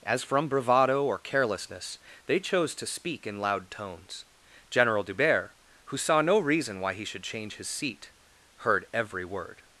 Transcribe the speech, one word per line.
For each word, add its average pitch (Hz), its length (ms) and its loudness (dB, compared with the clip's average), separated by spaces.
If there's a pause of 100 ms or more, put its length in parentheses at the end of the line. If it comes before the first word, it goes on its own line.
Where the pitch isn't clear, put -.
As 123 200 0
from 143 260 0
bravado 131 540 4
or 117 160 0
carelessness 104 800 -2 (260)
they 160 140 2
chose 180 360 0
to 113 120 -8
speak - 400 -8
in 101 100 -8
loud 101 320 0
tones, 92 560 -12 (460)
General 113 320 4
D'Hubert, 101 520 0 (300)
who 139 120 -6
saw 156 240 4
no 180 180 4
reason 143 400 0
why 95 160 -2
he 104 100 -8
should 95 180 -10
change 107 340 -10
his - 120 -8
seat, - 420 -8 (460)
heard 98 360 2
every 101 320 -4
word. 90 360 -10 (200)